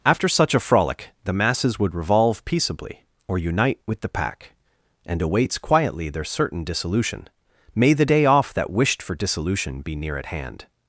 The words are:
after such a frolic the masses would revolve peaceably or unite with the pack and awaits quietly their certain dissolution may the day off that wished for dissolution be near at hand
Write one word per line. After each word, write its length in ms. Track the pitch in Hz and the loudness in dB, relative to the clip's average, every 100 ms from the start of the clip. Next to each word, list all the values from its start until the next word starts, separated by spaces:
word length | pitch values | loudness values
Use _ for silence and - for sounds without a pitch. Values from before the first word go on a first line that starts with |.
after 240 | 139 160 185 | 2 2 0
such 280 | - 156 | 2 2
a 40 | 131 | 2
frolic 500 | - 113 76 - - _ | 4 4 4 -4 -12 _
the 80 | - | -4
masses 440 | 95 110 127 131 107 | 0 0 2 -2 0
would 160 | 101 | -2
revolve 500 | 85 80 107 113 107 | -2 2 4 4 0
peaceably 600 | - 170 - 78 - - _ _ - | -2 -2 -2 -6 -10 -14 _ _ -4
or 100 | 92 | -2
unite 420 | 82 87 127 - | 0 0 0 -2
with 160 | - 110 | -6 -6
the 80 | - | -6
pack 440 | - 64 - - _ _ _ _ _ | -4 -6 -6 -20 _ _ _ _ _
and 160 | - 85 | -6 -2
awaits 360 | 82 101 131 - | 0 0 0 -4
quietly 520 | - 156 135 78 80 | 2 2 2 -4 -6
their 140 | 76 | -6
certain 400 | 76 - 156 85 | -6 -4 -4 -4
dissolution 680 | 80 82 85 104 113 - - _ _ _ _ | -6 -6 -2 -2 -2 -6 -14 _ _ _ _
may 180 | 107 127 | 2 4
the 120 | 151 | 4
day 200 | 147 151 | 4 4
off 300 | 143 139 - | 6 4 2
that 160 | - - | -4 -2
wished 320 | 95 135 - | 0 0 -2
for 120 | - | -6
dissolution 680 | 85 101 - 80 98 - 67 | -4 -4 -2 -2 -2 -4 -8
be 140 | 71 78 | -8 -6
near 200 | 78 71 | -6 -6
at 120 | 69 | -8
hand 380 | 80 65 52 - _ | -8 -10 -14 -20 _